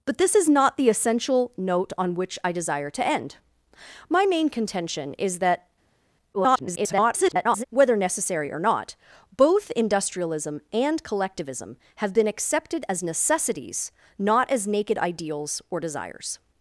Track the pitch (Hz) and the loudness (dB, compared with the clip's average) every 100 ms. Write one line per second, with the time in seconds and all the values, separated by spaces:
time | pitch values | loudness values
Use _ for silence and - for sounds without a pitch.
0 | - 247 359 427 320 285 269 - 254 208 | -6 0 4 6 6 6 4 4 4 4
1 | 233 233 - 254 247 - 185 180 190 - | 2 0 2 0 0 -4 0 0 0 -2
2 | 185 175 185 - 180 175 170 143 143 - | -2 -2 -6 -4 -4 -2 -2 -4 -4 -2
3 | 254 302 127 - _ _ _ - - - | 0 0 -4 -14 _ _ _ -20 -20 -20
4 | - 349 392 339 302 233 214 185 165 - | 0 2 4 2 0 0 -4 -4 -6 -6
5 | 143 - 196 180 180 175 _ _ _ _ | -8 -4 -4 0 0 0 _ _ _ _
6 | _ _ _ 202 247 254 214 175 208 196 | _ _ _ 0 2 2 0 -4 0 2
7 | 226 - 359 370 330 202 240 233 262 220 | 2 2 2 2 0 0 0 2 4 4
8 | 185 - - 170 143 147 202 143 - - | 0 -2 -2 -2 -2 0 0 0 -4 -16
9 | _ - _ - 294 392 - - 226 202 | _ -20 _ 4 4 4 0 -2 2 2
10 | - 185 170 156 151 147 _ 220 285 311 | 0 -4 -4 -4 -6 -10 _ -2 0 -2
11 | - 202 190 - 143 131 90 120 _ - | -4 -4 -4 -6 -8 -10 -12 -16 _ -6
12 | 202 190 214 202 - 311 - 330 247 180 | 0 2 2 -2 -2 -2 -2 -6 -4 -4
13 | 175 160 - 294 - 165 - - - _ | -4 -2 0 0 0 -4 -8 -8 -10 _
14 | _ - 202 226 254 262 196 208 208 - | _ -4 0 2 2 -2 0 -2 0 -2
15 | 175 165 156 147 147 - - 170 160 143 | -2 -4 -6 -6 -6 -8 -8 -6 -6 -6
16 | 90 - - - _ _ | -10 -10 -12 -12 _ _